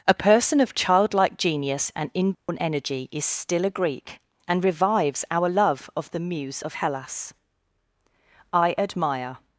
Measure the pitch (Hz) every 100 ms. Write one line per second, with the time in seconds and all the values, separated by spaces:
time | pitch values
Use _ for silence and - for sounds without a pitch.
0 | - 190 202 220 - 294 247 - - 185
1 | 214 196 190 - 180 151 139 139 - -
2 | 151 185 190 185 - 170 170 147 - 131
3 | 131 151 - - - 175 190 190 175 131
4 | - - _ _ - 180 185 156 190 220
5 | 147 131 - 170 175 185 202 139 - -
6 | - 170 175 165 139 135 156 - 165 135
7 | 135 - - _ _ _ _ _ _ _
8 | _ _ _ _ _ 175 170 - 196 180
9 | 156 131 127 131 _